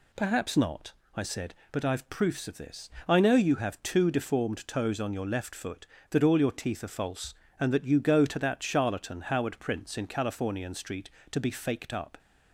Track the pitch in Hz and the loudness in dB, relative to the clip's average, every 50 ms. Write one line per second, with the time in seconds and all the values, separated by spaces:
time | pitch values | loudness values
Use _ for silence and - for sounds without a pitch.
0 | _ _ _ - 208 190 220 247 - - - 151 120 85 73 - - - _ _ | _ _ _ -2 0 2 2 0 0 2 2 2 2 2 -2 -10 -14 -20 _ _
1 | _ _ _ 113 98 - - 101 87 85 - _ _ _ - 147 - 135 131 127 | _ _ _ -8 -6 -6 -6 -8 -8 -8 -12 _ _ _ -6 -2 0 0 -2 -2
2 | - _ - - 208 180 143 - - 113 - - 73 69 - - - - - - | -4 _ -2 0 0 0 0 -2 -10 -12 -12 -12 -14 -14 -14 -16 -16 -16 -16 -10
3 | - - 170 180 196 214 247 262 202 160 139 - 117 101 - _ - - - 185 | 2 4 6 6 8 8 6 6 6 4 2 2 0 -6 -6 _ -10 0 2 4
4 | 180 175 147 139 - - 147 127 120 113 110 - - - - 135 117 113 107 101 | 4 4 2 0 0 0 0 0 2 0 -4 -6 -8 -6 -4 -2 0 0 0 -2
5 | 107 101 101 95 95 98 113 123 - - - - - 92 82 - - _ - - | -2 -4 -4 -4 -4 -2 -4 -4 -4 -8 -14 -10 -10 -10 -10 -10 -16 _ -20 -20
6 | _ _ - 151 147 156 165 160 143 127 - - - 131 110 - - 98 - - | _ _ 2 4 4 6 6 6 4 2 0 -2 -4 -4 -4 -4 -8 -10 -6 -6
7 | 101 92 92 - - - - - _ _ _ - 139 131 127 139 - 127 143 143 | -6 -6 -6 -8 -12 -12 -14 -18 _ _ _ -2 0 2 2 0 2 4 2 4
8 | - 156 151 156 147 139 - - - 135 - _ - - - 151 131 120 101 90 | 6 6 6 6 6 4 2 -2 -4 -4 -4 _ -6 0 0 2 2 2 0 -4
9 | - - 95 85 - - 135 127 120 113 101 _ - - 110 80 90 - - 107 | -8 -10 -10 -10 -6 -2 -2 -2 -2 -2 -6 _ -4 -4 -4 -4 -6 -8 -8 -8
10 | 101 - - - 131 117 - - 127 110 101 95 92 90 90 - - - 101 95 | -6 -6 -4 -4 -4 -4 -2 -2 -4 -2 -2 -4 -6 -8 -8 -10 -8 -8 -8 -8
11 | - - - - - _ - 143 120 123 - - - 131 120 - - - 123 101 | -8 -14 -20 -20 -18 _ -6 -2 -2 -2 -4 -4 -4 -4 -6 -6 -6 -8 -6 -6
12 | 78 - - - _ _ _ _ _ _ | -6 -8 -14 -20 _ _ _ _ _ _